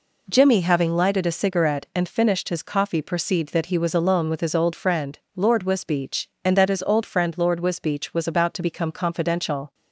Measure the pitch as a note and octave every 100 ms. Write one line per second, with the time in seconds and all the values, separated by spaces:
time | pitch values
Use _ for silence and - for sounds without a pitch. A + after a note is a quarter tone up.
0 | _ _ - B3 C#4+ G#3+ E3+ E3+ E3 E3+
1 | F#3+ G3 E3+ - G3 F3+ D#3+ C#3+ - F3+
2 | F3 - A#3 F#3 - E3+ - G3+ G3 D#3+
3 | - F3 - F3+ D#3 E3 E3 F3 E3 E3+
4 | F3 F#3 D#3+ D#3+ E3 E3 E3+ E3 F#3 E3+
5 | C#3+ - _ - G#3 A#3 F#3 F#3+ - C#3+
6 | C3 - - _ F#3 F#3+ F#3+ G3 - G#3+
7 | - F#3 F3 E3 F3 F3 F3 E3+ E3 D3
8 | - E3+ E3 E3+ E3+ - E3 - D#3+ -
9 | F3+ E3 E3 E3+ - C#3+ C#3 _ _